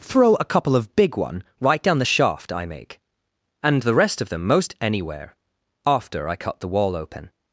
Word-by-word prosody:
Throw 245 -4 +5
a - - -2
couple 160 -8 +1
of 115 -4 -1
big 200 -5 +4
one 90 +3 -5 0.2
right 140 +4 +2
down 175 -5 +2
the 125 - +1
shaft 125 - +1
I 90 -1 -5
make, 80 -3 -14 0.6
and 145 -3 +2
the 115 -1 +1
rest 205 - +3
of - - -4
them 85 +1 -6
most 180 - +2
anywhere, 90 -10 -5 0.5
after - - -1
I - - -3
cut - - -8
the 95 - -8
wall 100 -1 0
open. 80 -1 -12
115 Hz, 200 wpm, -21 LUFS, -, 0.6 s, Throw